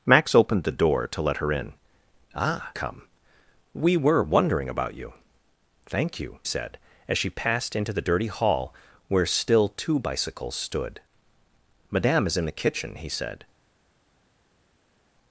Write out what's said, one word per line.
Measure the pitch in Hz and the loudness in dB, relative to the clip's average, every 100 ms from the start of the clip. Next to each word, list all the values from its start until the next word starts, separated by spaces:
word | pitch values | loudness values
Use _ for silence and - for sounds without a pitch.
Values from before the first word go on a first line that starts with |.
Max | - 135 - | 8 6 8
opened | 123 107 101 | 6 6 2
the | 80 | 0
door | 67 82 67 62 | 2 2 4 -2
to | - | -2
let | 76 69 | -2 0
her | 76 | -2
in. | 73 58 - _ _ _ _ _ | -2 -4 -14 _ _ _ _ _
"Ah!" | - 120 165 - - | -4 -2 -4 -10 -8
come. | - - - _ _ _ _ _ _ | -8 -10 -20 _ _ _ _ _ _
We | - 165 175 | -2 2 4
were | 139 156 | 4 2
wondering | 82 87 180 82 65 | 4 2 4 0 -2
about | 60 64 | -4 -6
you." | 58 58 - _ _ _ _ _ _ - | -8 -14 -16 _ _ _ _ _ _ -6
"Thank | 92 165 - | -4 -4 -6
you," | 64 - | -10 -8
said, | - 64 58 - _ _ - | -6 -6 -8 -14 _ _ -4
as | - | -2
she | 95 | -2
passed | - - 117 - 110 | -4 -2 -2 -4 -4
into | 104 | -2
the | 104 | -2
dirty | 90 87 110 | 0 0 0
hall | 98 107 71 65 - - - _ | 0 0 0 -2 -12 -20 -20 _
where | 95 85 | 2 2
still | - - 113 104 | -2 4 4 4
two | - - 151 | -2 -2 -2
bicycles | 78 67 - - 64 - | -2 -4 -6 -6 -8 -8
stood. | - 78 60 - _ _ _ _ _ _ _ _ _ | -6 -4 -6 -10 _ _ _ _ _ _ _ _ _
"Madame | 98 104 156 92 | 0 2 2 0
is | 90 | -2
in | 80 | -4
the | |
kitchen," | - 160 - 57 52 | -2 -4 -2 -10 -10
he | 76 | -10
said. | - 58 - - _ _ _ _ _ _ _ _ _ _ _ _ _ _ _ _ _ _ | -8 -8 -10 -18 _ _ _ _ _ _ _ _ _ _ _ _ _ _ _ _ _ _